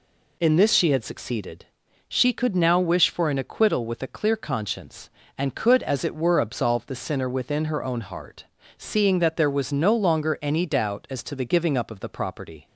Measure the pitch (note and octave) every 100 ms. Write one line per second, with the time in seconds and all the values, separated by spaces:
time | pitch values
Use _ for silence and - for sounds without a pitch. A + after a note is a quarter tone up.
0 | _ _ _ _ E3 D#3 G#3+ - D#3+ C3+
1 | - F#2+ - A#2 F2+ E2 - _ _ _
2 | _ - B3+ A#3+ B3 F3+ E3 F3 F3 F3
3 | - - D#3+ C#3 A#2+ - - C#3+ A#2 A#2
4 | C3 - G#3+ A3 - A#2+ G#2 - D2 -
5 | - _ - - C#3 - A3+ B3 G3 C#3
6 | D#3+ D#3 E3+ E3+ A#2 - B2+ A#2+ - C3
7 | - C#3 B2+ B2+ B2 D3 D#3 D3+ B2+ B2
8 | G2+ F2 D2 - - _ - _ - G#3+
9 | G3+ F#3 E3 - D3+ C#3+ C3 C#3+ F3 A3+
10 | F#3+ D#3+ D#3 - D3 D#3 F3 C3+ G#2+ G2+
11 | - C3 - C3 B2 F3 D#3+ C3+ A#2 G2+
12 | A2+ - G2+ - F2 D#2+ _